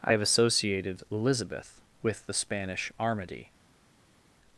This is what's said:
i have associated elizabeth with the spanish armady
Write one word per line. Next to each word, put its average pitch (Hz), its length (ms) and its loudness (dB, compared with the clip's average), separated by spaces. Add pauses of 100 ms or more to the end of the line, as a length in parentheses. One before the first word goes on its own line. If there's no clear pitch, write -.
i 113 100 4
have 110 100 6
associated 98 880 2
elizabeth 110 640 -2 (260)
with 110 240 -2
the 101 80 -8
spanish 95 680 -4
armady 107 480 -4 (1120)